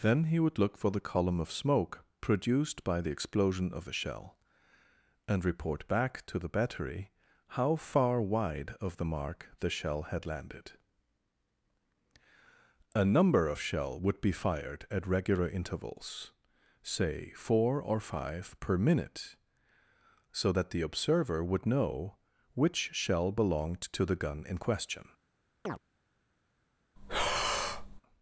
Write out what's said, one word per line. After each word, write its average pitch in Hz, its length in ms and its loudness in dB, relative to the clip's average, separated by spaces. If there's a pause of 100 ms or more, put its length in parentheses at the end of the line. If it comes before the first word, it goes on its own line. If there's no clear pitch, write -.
Then 127 240 4
he 165 140 2
would 160 180 4
look 104 200 4
for 104 140 2
the 101 80 -2
column 90 400 2
of 80 120 -2
smoke 135 520 0 (180)
produced 120 640 0
by 87 180 0
the 82 100 -2
explosion 92 600 2
of - 160 -10
a 67 60 -8
shell - 440 -8 (880)
and 92 180 2
report 80 420 -2
back 120 380 -2
to - 140 -4
the 85 100 -6
battery 95 640 -4 (380)
how 139 260 0
far 123 460 2
wide 95 500 -2 (100)
of 92 160 -6
the 85 80 -4
mark 73 540 -6
the 92 100 0
shell 78 340 -4
had 82 220 -6
landed. 73 480 -10 (2250)
A 101 100 4
number 113 420 6
of 73 140 -2
shell 69 380 -2
would 95 240 0
be 98 100 4
fired 73 580 -2
at 92 160 -4
regular 92 420 2
intervals, - 840 -6 (500)
say 80 500 -2
four 117 500 2
or 110 180 0
five 80 600 -8
per 92 180 2
minute, 117 580 2 (960)
so - 200 0
that 87 180 0
the 85 120 -2
observer 87 600 0
would 92 220 0
know 101 500 0 (380)
which - 400 0
shell 90 380 0
belonged 87 500 0
to - 240 -2
the 90 100 2
gun 76 300 -6
in 92 120 -4
question. - 500 -4 (3250)